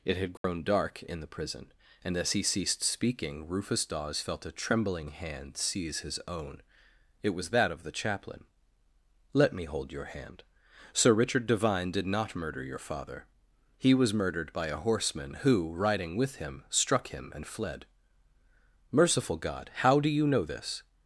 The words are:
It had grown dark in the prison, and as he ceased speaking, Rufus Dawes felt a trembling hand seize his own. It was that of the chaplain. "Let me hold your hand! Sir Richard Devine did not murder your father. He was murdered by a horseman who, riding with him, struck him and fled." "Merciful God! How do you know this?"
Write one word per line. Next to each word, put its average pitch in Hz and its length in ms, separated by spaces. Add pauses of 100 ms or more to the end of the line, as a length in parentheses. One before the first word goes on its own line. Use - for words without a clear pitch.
It 90 140
had 92 160
grown 87 300
dark 95 400
in 85 160
the 78 80
prison, - 440 (320)
and 90 140
as 85 140
he 101 120
ceased - 400
speaking, 78 640
Rufus 101 380
Dawes 76 360
felt - 260
a 82 60
trembling 98 580
hand 71 480
seize 82 420
his - 280
own. 80 340 (640)
It 104 80
was 82 180
that 110 220
of 78 120
the 78 80
chaplain. - 540 (880)
"Let 139 200
me 90 120
hold 73 260
your 69 140
hand! 65 380 (500)
Sir 123 200
Richard 117 340
Devine 98 440
did 90 160
not 104 280
murder 78 280
your 65 160
father. - 480 (500)
He 131 160
was 127 200
murdered 87 400
by 82 140
a 78 160
horseman 76 520
who, 95 380
riding 92 440
with 135 200
him, 143 320
struck - 400
him - 260
and - 100
fled." 92 400 (1040)
"Merciful 131 460
God! 73 400
How 135 220
do 147 100
you 151 180
know 127 180
this?" - 380 (220)